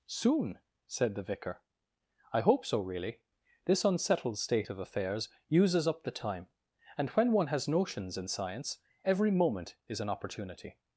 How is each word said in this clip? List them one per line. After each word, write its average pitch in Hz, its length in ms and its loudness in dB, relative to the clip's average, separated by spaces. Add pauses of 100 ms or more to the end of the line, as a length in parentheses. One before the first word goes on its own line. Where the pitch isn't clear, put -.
"Soon?" 226 540 0 (280)
said 110 280 0
the 101 80 -4
Vicar. 95 380 -6 (720)
"I 117 80 2
hope 220 240 4
so, 117 140 0
really. 92 420 -6 (440)
This 185 200 2
unsettled 170 520 0
state 110 320 0
of 95 100 -6
affairs 98 500 -4 (180)
uses 170 400 4
up 156 160 -2
the - 80 -4
time, 92 360 -6 (500)
and 143 140 -2
when 240 200 2
one 202 160 4
has 143 200 -2
notions 147 500 -2
in 90 100 -6
science, 98 520 -6 (240)
every 196 260 2
moment 156 460 2 (100)
is 104 140 -6
an 104 80 -2
opportunity. 95 680 -8 (180)